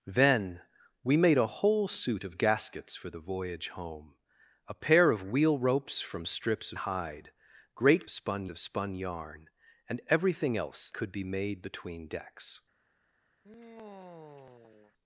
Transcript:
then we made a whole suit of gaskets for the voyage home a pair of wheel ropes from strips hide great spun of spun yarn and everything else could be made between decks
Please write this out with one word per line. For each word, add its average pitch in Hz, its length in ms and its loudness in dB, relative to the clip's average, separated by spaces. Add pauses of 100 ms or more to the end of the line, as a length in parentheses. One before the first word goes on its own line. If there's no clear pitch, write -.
then 104 560 4 (420)
we 131 120 4
made 165 220 6
a 113 240 2
whole 208 260 4
suit - 360 -2
of 87 160 -10
gaskets - 560 0
for 90 160 -10
the 82 80 -12
voyage 90 500 -6
home 78 460 -12 (520)
a - 60 -10
pair 160 380 6
of 101 120 -2
wheel 143 360 2
ropes 127 420 0
from 85 240 -8
strips - 480 -2
hide 85 580 -6 (440)
great 151 340 6
spun 101 380 -4
of 87 100 -8
spun 98 360 -4
yarn 82 560 -8 (380)
and - 200 -4
everything 160 480 2
else 78 360 -6
could 98 180 -6
be 98 140 -6
made 95 360 -4
between 85 460 -10
decks - 540 -8 (2500)